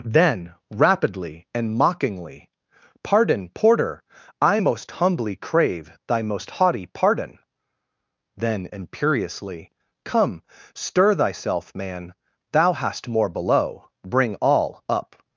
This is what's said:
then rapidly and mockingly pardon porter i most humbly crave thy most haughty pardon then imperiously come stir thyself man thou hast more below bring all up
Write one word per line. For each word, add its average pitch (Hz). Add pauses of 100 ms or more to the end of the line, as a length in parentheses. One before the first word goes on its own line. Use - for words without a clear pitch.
then 113 (160)
rapidly 101
and 113
mockingly 110 (540)
pardon 156
porter 151 (400)
i 185
most 147
humbly 135
crave 98 (160)
thy 117
most 107
haughty 139
pardon 156 (960)
then 107
imperiously 98 (320)
come 139 (280)
stir 196
thyself 98
man 90 (380)
thou 165
hast 120
more 110
below 90 (160)
bring 113
all 127
up - (200)